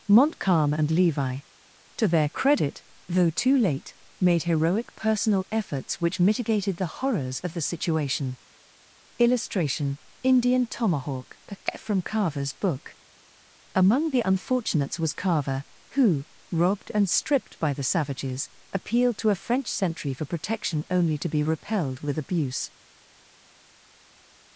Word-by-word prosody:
Montcalm 195 - +5
and 155 0 0
Levi, 145 -7 +2 0.6
to 220 - +2
their 165 -4 +3
credit, 265 - +1 0.2
though 175 -1 +3
too 255 - +3
late, 180 - 0 0.2
made 175 -3 +3
heroic 170 +6 +1
personal 215 -3 +1
efforts 190 -9 -2
which 170 +2 0
mitigated 205 -1 +2
the 180 -3 -4
horrors 155 - -1
of 180 -2 -5
the 170 - -4
situation. 150 -5 -1 0.8
Illustration: 165 - +1 0.2
Indian 250 -1 +4
Tomahawk. 145 - -3 0.4
(From 200 -4 -1
Carver's 155 -10 -1
Book.) 160 -8 -4 0.8
Among 225 - +4
the 255 -5 +1
unfortunates 190 - 0
was 160 -2 +1
Carver, 145 -7 -1 0.3
who, 195 - +2 0.3
robbed 180 +4 0
and 205 -3 +3
stripped 280 - +1
by 155 -3 +1
the 140 0 -4
savages, 135 -4 -1 0.2
appealed 235 +4 +1
to 220 - +2
a 205 - +3
French 245 +6 -2
sentry 165 -7 -1
for 140 +4 -5
protection 170 0 -3
only 175 -4 +2
to - - -3
be 150 -1 +1
repelled 160 - -2
with 145 0 -3
abuse. 150 -4 -2
175 Hz, 125 wpm, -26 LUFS, 150-215 Hz, 0.8 s, Montcalm